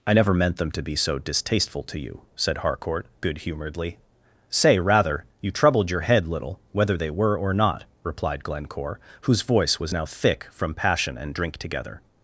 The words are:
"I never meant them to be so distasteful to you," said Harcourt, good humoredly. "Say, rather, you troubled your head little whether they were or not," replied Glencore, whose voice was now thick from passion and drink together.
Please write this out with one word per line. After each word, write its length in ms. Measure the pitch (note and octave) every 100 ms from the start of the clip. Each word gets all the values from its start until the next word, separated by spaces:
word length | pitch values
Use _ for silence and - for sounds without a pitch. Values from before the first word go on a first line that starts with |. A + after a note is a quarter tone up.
"I 80 | -
never 200 | G#2+ G2+
meant 240 | F2+ F2 E2+
them 140 | D#2+
to 100 | D#2+
be 140 | D#2
so 240 | D2 - C#2
distasteful 640 | C2+ C#2+ - G#2+ - D2
to 160 | - -
you," 240 | A#1 G1+ _
said 240 | - - D2
Harcourt, 460 | D#2+ C2+ - E2 - _
good 160 | F2 D2+
humoredly. 640 | E2+ D2+ D#2 E2 E2+ - _ _ _ _ _
"Say, 300 | - D#3+ G2+
rather, 460 | F2+ G#2+ E2+ D2 - _
you 100 | G2
troubled 400 | - D3 B2+ F2+
your 100 | F2
head 260 | E2+ A#2+ E2
little 320 | D#2+ C2+ G2 _
whether 260 | G2+ G#2 F2
they 140 | D#2+
were 260 | D#2 G#2+ G2
or 160 | G2
not," 300 | F#2+ G#2+ C#2+ - _
replied 420 | E2+ - E2 C#2+
Glencore, 560 | - D2 D2 - C#2+ - - -
whose 220 | - A2+
voice 360 | - A2+ E2 -
was 140 | D#2+
now 140 | E2+ D#2
thick 420 | - B2 E2 -
from 200 | - E2
passion 440 | D#2 G2 F2 - B1
and 160 | D2
drink 240 | C#2+ E2+ -
together. 440 | D#2+ C#2+ G#1 - _ _